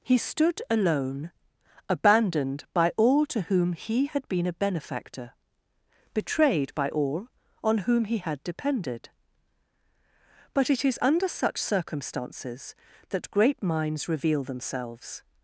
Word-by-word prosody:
He 255 -1 +5
stood 315 +7 +1
alone, 160 -8 0 0.6
abandoned 170 -11 +3
by 170 -1 +4
all 260 +7 +5
to 250 -8 -2
whom 180 -1 +1
he 230 - -1
had 285 -2 -4
been 180 -2 0
a 180 - -1
benefactor, 165 -9 -4 0.8
betrayed 215 - +2
by 140 -2 0
all 150 - -2 0.4
on 220 0 +3
whom 235 +4 +2
he 230 +2 -1
had 155 -8 -5
depended. 175 - -4 1.4
But 275 -2 +2
it 280 -2 +2
is 265 -3 +1
under 330 +9 +3
such - - -2
circumstances 140 - -4 0.4
that 190 - -4
great 225 +7 +3
minds 155 -4 -1
reveal 155 -3 0
themselves. 125 -2 -7
180 Hz, 125 wpm, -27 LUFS, 150-235 Hz, 1.4 s, He